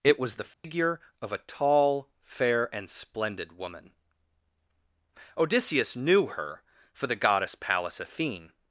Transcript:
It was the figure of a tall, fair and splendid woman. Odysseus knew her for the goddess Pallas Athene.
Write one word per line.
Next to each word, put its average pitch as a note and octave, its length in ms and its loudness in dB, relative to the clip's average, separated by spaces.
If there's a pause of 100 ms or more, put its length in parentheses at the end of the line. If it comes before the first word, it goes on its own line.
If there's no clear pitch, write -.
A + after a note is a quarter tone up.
It C#3+ 160 6
was B2 180 -4
the A2 60 -8
figure E3 560 -4 (220)
of G#2 100 -8
a G2+ 80 -6
tall, C#3+ 680 2 (120)
fair A#2+ 520 0
and G#2 160 -10
splendid F#2 680 -6
woman. F2+ 340 -12 (1500)
Odysseus D#3+ 580 0
knew D3+ 320 2
her D2+ 360 -10 (300)
for - 140 -6
the A#2+ 80 -2
goddess G2 400 2
Pallas F2+ 440 -2
Athene. F2+ 520 -8 (180)